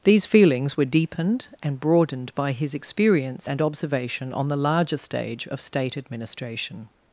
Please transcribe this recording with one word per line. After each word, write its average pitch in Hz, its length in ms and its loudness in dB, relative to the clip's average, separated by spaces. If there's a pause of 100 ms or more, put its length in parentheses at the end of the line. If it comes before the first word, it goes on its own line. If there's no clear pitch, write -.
These 202 220 6
feelings 143 500 4
were 147 100 4
deepened 160 640 0 (120)
and 139 180 -4
broadened 147 540 2
by 139 200 -2
his 135 200 -4
experience 147 760 0
and 139 160 -4
observation 135 720 -2
on 135 140 -2
the 143 100 -2
larger 151 400 0
stage 117 520 -6
of 135 120 -8
State 131 360 -4
administration. 113 920 -10 (240)